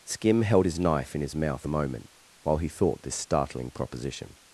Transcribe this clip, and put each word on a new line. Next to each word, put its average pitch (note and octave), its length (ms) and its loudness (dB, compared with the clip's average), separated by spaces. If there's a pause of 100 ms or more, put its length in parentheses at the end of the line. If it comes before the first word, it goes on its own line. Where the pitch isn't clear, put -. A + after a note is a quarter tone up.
Skim A2 380 2
held G2+ 240 6
his E2+ 140 0
knife D#2 340 0
in D2 80 -2
his D2 140 -6
mouth D2+ 320 -2
a D2 40 -4
moment C#2+ 440 -4 (320)
while D#2 160 2
he E2 100 -2
thought - 360 0
this - 120 -8
startling C2 560 -2
proposition. C2 640 -10 (180)